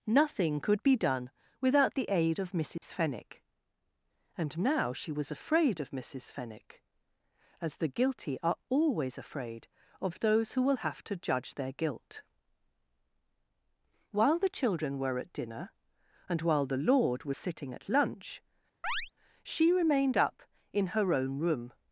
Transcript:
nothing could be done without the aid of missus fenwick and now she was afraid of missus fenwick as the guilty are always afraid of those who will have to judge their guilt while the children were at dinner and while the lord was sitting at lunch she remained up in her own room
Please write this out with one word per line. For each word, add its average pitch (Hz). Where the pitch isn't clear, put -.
nothing 208
could 208
be 269
done 131
without 262
the 262
aid 165
of 190
missus -
fenwick -
and 156
now 190
she -
was 147
afraid 294
of 139
missus 131
fenwick 117
as 160
the 165
guilty 233
are 165
always 247
afraid 117
of 180
those 220
who 254
will 269
have -
to -
judge 139
their 131
guilt -
while 262
the 370
children 156
were 131
at -
dinner 120
and 170
while 156
the 131
lord 175
was 135
sitting 139
at -
lunch 196
she 330
remained 285
up -
in 196
her 190
own 135
room 139